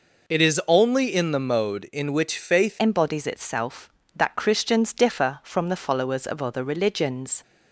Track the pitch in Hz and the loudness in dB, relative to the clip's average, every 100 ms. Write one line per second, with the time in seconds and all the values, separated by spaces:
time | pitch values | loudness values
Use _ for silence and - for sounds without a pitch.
0 | _ _ _ 160 160 156 170 170 233 262 | _ _ _ 2 4 2 4 6 6 2
1 | 254 180 170 143 131 117 107 101 - 147 | 2 0 0 -2 0 0 0 -4 -8 -6
2 | 143 147 160 - - 175 208 - 220 196 | -2 -2 -2 -6 0 2 2 2 0 2
3 | 156 156 - - - 123 120 - - _ | 0 0 -6 -8 -6 -6 -6 -10 -20 _
4 | _ - 160 - - 214 - 226 226 - | _ -2 -2 0 0 0 0 0 0 0
5 | 240 - 131 143 - 185 175 185 - 131 | 0 2 -2 -2 -6 -4 -2 -4 -2 -2
6 | 131 131 - 151 127 131 131 156 202 - | -2 -4 -6 -6 -6 -4 -6 -2 -2 0
7 | 147 127 131 - _ _ _ | -4 -4 -8 -8 _ _ _